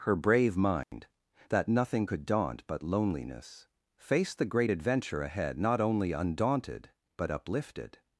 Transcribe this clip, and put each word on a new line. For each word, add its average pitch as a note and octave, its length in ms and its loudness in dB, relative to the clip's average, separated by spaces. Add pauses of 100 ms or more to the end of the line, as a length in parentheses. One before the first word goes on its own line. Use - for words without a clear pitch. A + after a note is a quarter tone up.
Her G#2 140 4
brave G#2+ 420 4
mind, F#2 480 0 (440)
that G2 180 2
nothing A2+ 400 2
could D#2+ 200 -4
daunt E2 440 0
but D2+ 160 -6
loneliness, D#2+ 800 -2 (300)
faced - 420 -2
the D3 60 0
great A2+ 260 2
adventure G2 540 0
ahead D2 360 -4
not A2 220 0
only G#2+ 320 2
undaunted F2 760 -2 (260)
but E2 160 -4
uplifted. D2+ 680 -6 (200)